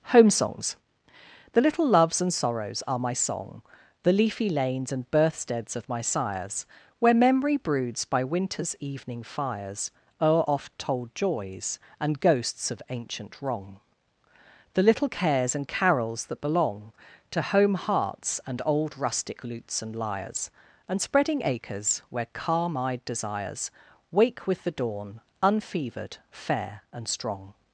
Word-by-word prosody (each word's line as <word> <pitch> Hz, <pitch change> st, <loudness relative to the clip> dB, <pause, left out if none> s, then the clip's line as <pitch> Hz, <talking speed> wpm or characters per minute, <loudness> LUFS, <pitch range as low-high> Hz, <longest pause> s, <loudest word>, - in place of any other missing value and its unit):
Home 230 Hz, -3 st, +10 dB
Songs -, -, +1 dB, 0.8 s
The 235 Hz, -, +7 dB
little 310 Hz, +2 st, +3 dB
loves 165 Hz, -7 st, +6 dB
and 180 Hz, 0 st, +1 dB
sorrows 115 Hz, -, -1 dB
are 130 Hz, -2 st, -1 dB
my 125 Hz, 0 st, -1 dB
song: 125 Hz, -, -2 dB, 0.4 s
The 180 Hz, -, +6 dB
leafy 215 Hz, +2 st, +3 dB
lanes 130 Hz, -4 st, -1 dB
and 130 Hz, -2 st, -5 dB
birthsteads 140 Hz, -8 st, +1 dB
of 120 Hz, -, -9 dB
my 120 Hz, -3 st, -3 dB
sires, 100 Hz, -3 st, -2 dB, 0.3 s
Where 235 Hz, 0 st, +7 dB
memory 260 Hz, +4 st, +5 dB
broods 135 Hz, -, -1 dB
by 130 Hz, -1 st, 0 dB
winter's 175 Hz, +1 st, -2 dB
evening 130 Hz, -4 st, -8 dB
fires 105 Hz, -6 st, -5 dB, 0.3 s
O'er 160 Hz, +1 st, +5 dB
oft 145 Hz, -2 st, -2 dB
told 125 Hz, -3 st, -3 dB
joys, 100 Hz, -, -3 dB, 0.2 s
and 150 Hz, -2 st, -1 dB
ghosts 140 Hz, -, +2 dB
of -, -, -9 dB
ancient 120 Hz, -4 st, -8 dB
wrong; 100 Hz, -8 st, -5 dB, 1.0 s
The 185 Hz, -, +4 dB
little 225 Hz, +7 st, +5 dB
cares 135 Hz, -, +1 dB
and 140 Hz, -2 st, -4 dB
carols 120 Hz, -12 st, +2 dB
that -, -, -8 dB
belong 145 Hz, -9 st, 0 dB, 0.4 s
To -, -, 0 dB
home 200 Hz, 0 st, +4 dB
hearts, 200 Hz, +2 st, -1 dB
and 125 Hz, -1 st, -5 dB
old 150 Hz, -1 st, 0 dB
rustic 125 Hz, -1 st, -3 dB
lutes 120 Hz, -1 st, -5 dB
and 110 Hz, 0 st, -9 dB
lyres, 105 Hz, -4 st, -4 dB, 0.4 s
And 190 Hz, +1 st, -1 dB
spreading 280 Hz, +2 st, +2 dB
acres, 105 Hz, -5 st, -1 dB
where 120 Hz, -1 st, -3 dB
calm 170 Hz, -1 st, 0 dB
eyed 125 Hz, -1 st, -3 dB
desires 105 Hz, -4 st, -4 dB, 0.4 s
Wake 220 Hz, +3 st, +3 dB
with 185 Hz, -2 st, -1 dB
the 175 Hz, -, -1 dB
dawn, 105 Hz, -5 st, -5 dB, 0.2 s
unfevered, 190 Hz, -, 0 dB
fair, -, -, -4 dB
and 115 Hz, -2 st, -11 dB
strong. 95 Hz, 0 st, -4 dB
135 Hz, 140 wpm, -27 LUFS, 115-180 Hz, 1.0 s, Home